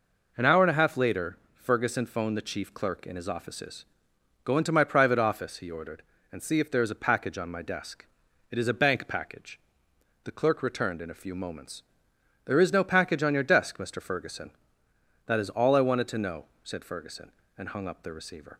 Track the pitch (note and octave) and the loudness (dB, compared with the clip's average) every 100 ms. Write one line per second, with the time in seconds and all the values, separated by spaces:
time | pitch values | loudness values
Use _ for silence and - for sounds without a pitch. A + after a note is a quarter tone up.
0 | _ _ _ - B2+ F3 F#3 D3+ D#3+ - | _ _ _ 0 4 6 6 4 2 4
1 | B2 F#2 F2 F#2 _ _ - A#2+ A#2 B2+ | 2 2 -4 -10 _ _ 0 2 2 -2
2 | A#2 A#2 A2 G#2+ - G2+ F#2+ - G2+ F2 | -4 -2 -2 -2 -4 -6 -8 -6 -6 -6
3 | F#2 F2+ F2 E2+ - - - - - _ | -10 -8 -6 -8 -10 -14 -14 -16 -20 _
4 | _ _ _ _ - C#3+ D#3+ D#3+ C#3+ D3 | _ _ _ _ -2 0 4 4 4 6
5 | C3+ A#2+ A2 G2+ F2+ - F2 E2 D#2+ - | 6 6 2 0 -8 -10 -10 -10 -10 -14
6 | _ _ _ F#2+ - D#3+ D3 B2+ A2+ G#2+ | _ _ _ -14 -2 0 2 0 0 0
7 | - A2+ G2 F#2 E2+ F2 E2 E2+ - - | 2 2 0 -8 -8 -8 -8 -8 -10 -18
8 | - _ _ _ _ A#2 A#2 A#2 C#3+ C3 | -20 _ _ _ _ -2 0 2 2 2
9 | - F#2 - - - - _ _ _ _ | -2 -6 -6 -16 -18 -20 _ _ _ _
10 | _ _ - - D#3 D#3+ B2+ - A2 E2 | _ _ -14 0 0 0 -4 -2 -4 -4
11 | E2 - F#2+ F#2 F2+ D#2 C2 - _ _ | -10 -10 -10 -6 -8 -10 -14 -18 _ _
12 | _ _ _ _ - C#3 F3+ G3 F#3+ F#3 | _ _ _ _ 0 4 4 4 4 2
13 | F3+ D#3 D3+ C#3+ C3 F3 - - F#2 - | 2 0 0 0 4 4 4 -10 -10 -10
14 | - F2+ D#2+ - D2+ _ _ _ _ _ | -6 -6 -6 -12 -14 _ _ _ _ _
15 | _ _ - A2+ G2+ A2+ B2+ C#3 B2+ B2 | _ _ -2 0 0 2 4 6 4 2
16 | A#2 A#2 G2 D#2+ - _ - F2+ - F2 | 0 -2 -4 -6 -14 _ -12 -12 -8 -12
17 | D2+ - - _ _ - F#2+ G#2 F#2 E2 | -10 -16 -18 _ _ -14 -10 -8 -8 -10
18 | E2+ D#2+ - E2 D2 | -12 -12 -14 -16 -16